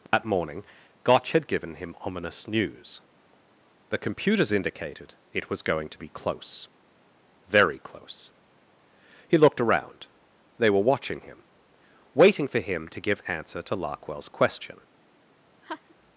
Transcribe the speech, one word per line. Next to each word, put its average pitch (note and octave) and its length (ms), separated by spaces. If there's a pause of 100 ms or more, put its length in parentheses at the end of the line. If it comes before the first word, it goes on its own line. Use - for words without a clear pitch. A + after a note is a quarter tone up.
That A2 220
morning F2+ 400 (380)
Gotch B2 280
had E3 160
given E2 280
him E2+ 260
ominous F2 460
news. - 540 (880)
The G#2 80
computers F3 540
indicated E2 640 (160)
it - 180
was G2 120
going D#2 280
to - 80
be D#2+ 100
close. - 600 (800)
Very F2 300
close. - 540 (960)
He E3+ 100
looked D3+ 220
around. F2 480 (500)
They A2+ 120
were G2+ 200
watching F#2+ 320
him, - 220 (680)
waiting D#3 340
for A#2 120
him E2+ 300
to - 100
give G2+ 280
answer E2+ 340
to - 140
Larkwell's D2 540
question. - 480 (1400)